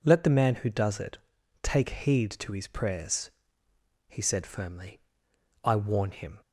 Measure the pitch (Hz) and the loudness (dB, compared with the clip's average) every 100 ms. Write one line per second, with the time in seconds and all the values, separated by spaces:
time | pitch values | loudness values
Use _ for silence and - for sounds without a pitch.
0 | 151 165 165 135 131 120 123 107 107 104 | 6 6 6 4 4 2 -2 0 0 -2
1 | - - _ _ _ _ - 143 123 - | -10 -14 _ _ _ _ 0 0 0 -2
2 | - 135 104 - - 98 - - 110 90 | 2 2 0 -4 -8 -8 -8 -6 -4 -4
3 | 82 - - _ _ _ _ _ _ _ | -6 -6 -8 _ _ _ _ _ _ _
4 | _ - - 98 - - 90 87 92 - | _ -6 -2 -2 -4 -10 -10 -10 -16 -18
5 | _ _ _ _ _ _ - 110 104 104 | _ _ _ _ _ _ 2 2 2 0
6 | 98 - 85 - _ | 0 -4 -12 -14 _